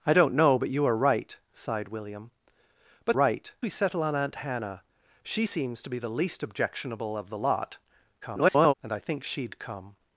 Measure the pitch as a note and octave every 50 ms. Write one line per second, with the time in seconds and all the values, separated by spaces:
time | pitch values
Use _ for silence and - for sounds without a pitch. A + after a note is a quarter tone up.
0 | _ D3+ D#3+ F#3 E3 - A2+ C#3+ D#3+ D3 C3 B2 A2+ - C3 C#3+ D3 B2+ A2+ A2
1 | C3 C#3 A#2+ A2 - - - _ _ _ _ - - - A2+ G#2+ G#2 F#2+ G#2+ G#2+
2 | G#2+ G#2 G#2 G#2 G#2+ A#2 _ _ _ _ _ _ _ _ _ _ _ _ _ _
3 | _ - - C3 C#3 B2 A2 - _ - _ _ - G3+ - - G#3 F3+ - F3
4 | D#3 D#3 D3 C#3+ C#3+ B2+ - - - D3 B2+ A#2+ A2 G2+ F#2+ F#2+ _ _ _ _
5 | _ _ _ _ _ - - G#3+ A3+ G#3 - E3 C#3 B2 A#2+ - - C3 B2+ B2
6 | A2+ A2 A2+ B2+ F3+ F3+ - - - A2 - - A#2+ G#2 - - - C3 A#2 G#2+
7 | A#2 G#2+ G#2+ G#2+ G2 F#2+ A2 G2+ A2+ C#3 A#2 F#2+ - _ - - _ _ _ _
8 | _ _ _ _ - - G#2+ - D3 - - C#3 D#3+ D#3 C3+ _ - A2+ G#2+ G2+
9 | - - D#3 C#3 - - - D3 B2+ A2 - _ - - G#2+ G2 F#2 G2+ G2+ _
10 | _ _ _